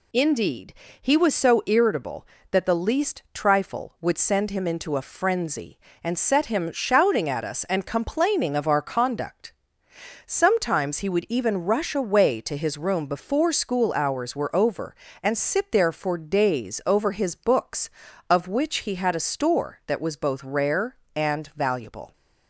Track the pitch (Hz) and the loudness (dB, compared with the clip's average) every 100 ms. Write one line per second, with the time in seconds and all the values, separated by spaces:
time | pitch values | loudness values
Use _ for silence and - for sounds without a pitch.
0 | _ 233 302 254 190 117 95 - - - | _ 2 2 2 0 -2 -12 -20 -20 -8
1 | - 302 330 - 254 233 - 220 233 151 | 2 4 4 4 4 4 4 2 2 0
2 | 92 76 - - _ 190 180 175 185 269 | -6 -12 -14 -20 _ 0 2 0 2 0
3 | 285 - _ - 208 196 190 - - _ | -2 -8 _ -2 2 2 2 -10 -12 _
4 | 170 170 - 196 208 196 180 165 160 139 | -2 0 0 0 0 -4 -4 -4 -4 -4
5 | - - 190 185 165 131 87 - - _ | -6 -4 -2 0 -2 -6 -12 -18 -20 _
6 | 165 170 - 277 302 214 165 - - 254 | -6 -4 2 2 2 -2 -2 -6 2 4
7 | 381 294 156 123 110 - - 190 - 226 | 4 2 0 -2 -4 -8 -4 -4 -2 -4
8 | 226 - 370 392 170 147 147 147 - - | -2 0 0 2 0 0 2 0 0 0
9 | 254 202 117 _ - _ _ _ _ - | 0 -2 -8 _ -20 _ _ _ _ -20
10 | - - - - 349 453 - 175 143 143 | -20 -20 -10 2 4 4 2 0 0 -4
11 | 196 175 - 240 233 196 170 240 339 285 | -2 -2 -2 -2 0 0 0 -2 0 -4
12 | 226 202 175 113 - 147 156 147 170 185 | 2 4 4 2 -6 -4 -4 -2 -2 -2
13 | 139 143 - 285 339 - - 247 220 139 | -2 -8 -2 0 0 0 -2 0 2 2
14 | 143 131 123 139 147 180 226 190 95 _ | 0 -2 -6 -4 -2 2 2 0 -10 _
15 | - - 208 226 - 381 392 208 170 160 | -20 -6 -4 -2 -2 -2 2 2 2 0
16 | 190 175 151 196 214 147 98 - - 202 | -4 -4 0 2 4 2 -4 -6 0 2
17 | 208 196 185 - - 262 - - - - | 0 -2 -4 -2 0 0 0 -10 -10 -14
18 | - - _ 175 180 214 311 - - 180 | -20 -20 _ 0 2 -2 -2 -4 -6 -2
19 | 185 165 - - 311 311 - - - 143 | -2 -2 -4 0 2 2 0 -12 -4 -2
20 | 160 147 147 135 135 143 143 160 240 _ | -2 -2 -2 -2 -4 0 0 0 -2 _
21 | _ 151 151 151 151 147 135 127 110 107 | _ -4 -2 -2 -6 -4 -2 -2 -8 -14
22 | - _ _ _ | -14 _ _ _